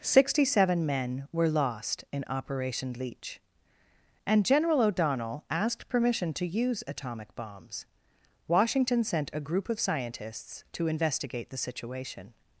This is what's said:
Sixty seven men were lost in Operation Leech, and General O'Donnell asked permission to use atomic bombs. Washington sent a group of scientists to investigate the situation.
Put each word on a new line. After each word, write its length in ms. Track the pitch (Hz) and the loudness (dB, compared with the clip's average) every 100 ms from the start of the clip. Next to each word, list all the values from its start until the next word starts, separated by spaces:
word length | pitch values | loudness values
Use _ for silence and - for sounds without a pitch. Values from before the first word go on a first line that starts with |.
Sixty 420 | - - 277 - | 8 6 6 2
seven 380 | 269 214 185 175 | 2 4 4 4
men 440 | 156 139 127 131 139 | 2 0 -2 -4 -4
were 160 | 165 165 | 0 2
lost 580 | 156 135 113 - - - | 4 0 -2 -6 -8 -6
in 140 | 139 - | -6 -4
Operation 680 | 135 - 135 131 - 131 | -6 -4 -4 -4 -4 -6
Leech, 460 | 120 127 - - - _ _ _ _ _ _ _ _ | -6 -8 -8 -14 -14 _ _ _ _ _ _ _ _
and 180 | - 214 | 2 2
General 380 | 202 285 330 302 | 6 4 4 4
O'Donnell 640 | 214 180 156 131 113 131 _ | 4 4 2 0 -2 -6 _
asked 420 | 160 220 - - | -2 -2 -4 -2
permission 440 | 247 240 240 165 | 2 2 2 -2
to 140 | - 180 | -2 -2
use 360 | 190 247 233 - | 0 0 -2 -6
atomic 480 | 147 131 113 107 | -8 -8 -8 -10
bombs. 500 | - 110 98 113 - - _ _ _ _ _ - | -10 -10 -12 -12 -14 -14 _ _ _ _ _ 2
Washington 560 | 170 226 269 254 240 | 4 4 2 2 2
sent 260 | 220 160 143 | 2 0 -2
a 80 | 151 | -6
group 300 | 143 180 196 | -2 -2 0
of 100 | 220 | -2
scientists 840 | - 151 120 - 110 - - - _ | 0 -2 -4 -6 -10 -10 -14 -16 _
to 140 | - 165 | -2 0
investigate 640 | 156 156 - 127 120 - | 2 0 0 -4 -6 -6
the 40 | |
situation. 760 | 127 - - 120 127 131 - 98 - _ _ | -6 -6 -6 -8 -6 -8 -10 -14 -18 _ _